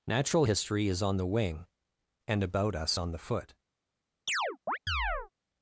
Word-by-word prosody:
Natural 145 Hz, +3 st, +4 dB
history 105 Hz, -, +3 dB
is 95 Hz, +1 st, 0 dB
on 95 Hz, -1 st, +2 dB
the 95 Hz, -1 st, 0 dB
wing, 90 Hz, -5 st, -1 dB, 0.6 s
and 105 Hz, -2 st, +2 dB
about 100 Hz, +2 st, 0 dB
us 80 Hz, +4 st, +2 dB
on 85 Hz, -2 st, -3 dB
the 80 Hz, -, -7 dB
foot. -, -, -5 dB
95 Hz, 130 wpm, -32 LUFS, 90-105 Hz, 0.6 s, Natural